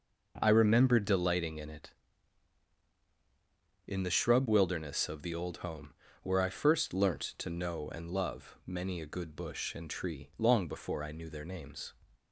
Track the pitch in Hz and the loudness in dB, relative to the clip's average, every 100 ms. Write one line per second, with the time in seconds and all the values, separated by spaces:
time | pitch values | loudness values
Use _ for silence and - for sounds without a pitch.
0 | _ _ _ - 110 110 107 113 127 120 | _ _ _ 0 6 6 8 6 6 4
1 | 104 95 87 87 82 78 76 76 - _ | 4 2 4 2 0 -4 -8 -10 -14 _
2 | _ _ _ _ _ _ _ _ _ _ | _ _ _ _ _ _ _ _ _ _
3 | _ _ _ _ _ _ _ _ - 98 | _ _ _ _ _ _ _ _ -6 -2
4 | 92 - - 123 131 107 90 85 76 - | 0 0 4 4 6 4 4 0 -4 -4
5 | - 78 87 82 90 82 87 78 71 _ | -4 -4 -4 -4 -4 -4 -8 -8 -12 _
6 | _ _ - 95 92 - 143 160 - 95 | _ _ 0 2 2 2 2 2 -2 2
7 | 98 76 - - 87 85 87 85 73 78 | 2 0 -8 -8 -6 -4 -4 -4 -6 -8
8 | 85 95 85 62 - - - 87 92 90 | -4 -2 -2 -6 -16 -16 -8 -4 -4 -4
9 | 76 90 82 76 82 85 - 82 80 - | -6 -6 -6 -6 -8 -6 -8 -8 -8 -6
10 | 90 73 69 - 113 117 85 78 - 78 | -4 -6 -10 -2 2 2 0 -6 -4 -4
11 | 76 80 82 76 80 92 71 73 - _ | -4 -6 -8 -8 -8 -8 -10 -12 -14 _
12 | _ _ _ | _ _ _